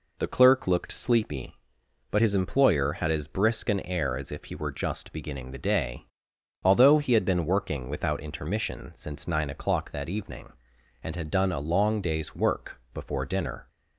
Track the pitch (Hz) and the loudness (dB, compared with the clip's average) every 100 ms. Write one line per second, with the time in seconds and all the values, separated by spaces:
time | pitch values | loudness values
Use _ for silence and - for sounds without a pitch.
0 | _ _ 85 - 127 131 - 87 - - | _ _ -4 6 6 6 2 0 0 -4
1 | - 120 110 69 60 _ _ _ _ _ | 2 2 0 -6 -8 _ _ _ _ _
2 | _ 104 110 98 90 131 135 76 71 73 | _ 0 2 2 0 4 4 4 0 -2
3 | 82 78 73 92 107 117 - 101 - 90 | -2 0 -2 0 2 2 0 -2 -2 -2
4 | 71 64 71 73 - - 76 71 85 73 | -2 -4 -6 -8 -8 -6 -6 -2 -2 -2
5 | - 80 73 69 64 65 98 101 64 64 | -4 -6 -6 -8 -8 -6 0 0 -2 -8
6 | _ _ _ _ _ _ 92 98 135 151 | _ _ _ _ _ _ 2 6 6 6
7 | 147 113 92 90 78 95 - 71 64 76 | 4 2 4 0 2 0 0 -6 -4 -2
8 | 80 76 76 - 78 107 - 64 58 - | -2 -2 -4 -6 -4 -2 -4 -6 -10 -8
9 | 78 71 - 78 73 69 - 85 - 73 | -6 -4 -2 -2 -2 -4 0 0 -2 -6
10 | 73 104 - 58 53 - _ _ _ _ | -4 -4 -6 -12 -12 -20 _ _ _ _
11 | 90 85 78 95 95 78 76 90 104 110 | -6 -4 0 2 2 0 0 2 2 2
12 | 90 80 78 - 107 - - - _ - | 0 0 -2 0 0 0 -8 -18 _ -10
13 | - 69 67 92 73 57 - _ _ | -4 -4 -2 -2 -2 -6 -14 _ _